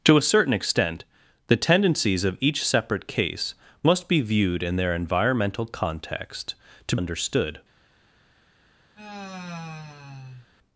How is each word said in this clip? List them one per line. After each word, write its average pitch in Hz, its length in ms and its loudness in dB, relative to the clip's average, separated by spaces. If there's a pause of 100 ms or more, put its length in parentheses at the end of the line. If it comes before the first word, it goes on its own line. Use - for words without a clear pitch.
To 151 120 8
a 143 100 4
certain 170 260 4
extent 87 520 -2 (400)
the 120 100 4
tendencies 151 680 2
of 95 180 0
each 151 240 0
separate - 400 0
case - 480 -4 (300)
must 175 240 2
be 160 140 4
viewed 101 420 2
in 87 120 0
their 90 200 2
environmental 101 720 0
context - 880 -6 (320)
to - 80 0
understood. 85 640 -2 (3250)